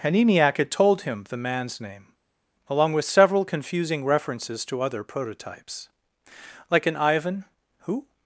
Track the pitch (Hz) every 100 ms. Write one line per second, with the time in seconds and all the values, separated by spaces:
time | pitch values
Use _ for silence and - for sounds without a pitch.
0 | 151 190 233 180 147 143 147 - 202 196
1 | 151 104 98 123 123 127 123 - 107 101
2 | 98 _ _ _ _ _ _ 139 160 156
3 | 143 - 190 196 190 156 131 175 165 156
4 | 135 147 - 120 - 113 - 127 135 117
5 | 107 139 120 104 - 95 - - - _
6 | _ _ _ - - - - 170 165 151
7 | 151 156 170 196 - _ _ _ - 240
8 | _ _